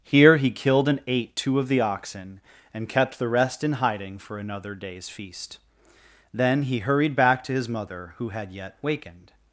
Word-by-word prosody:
Here 150 +3 +9
he 135 -4 +1
killed 135 +5 +2
and 140 -2 +1
ate 125 -2 -3
two 135 0 0
of 135 - -3
the 130 -2 +2
oxen, 95 -1 -6 0.3
and 110 0 -9
kept 130 +2 0
the 125 -2 -2
rest 130 +3 0
in 150 0 0
hiding 105 -7 -3
for 105 +2 -12
another 100 0 -10
day's 90 -2 -11
feast. 95 -5 -12 0.7
Then 125 +5 +1
he 130 -3 -2
hurried 140 +4 +1
back 130 -1 +4
to 130 - -5
his 130 -2 -2
mother 90 -6 -9
who 120 -1 -7
had 105 -3 -10
yet 95 0 -13
wakened. 90 - -7
120 Hz, 190 wpm, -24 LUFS, 100-135 Hz, 0.7 s, Here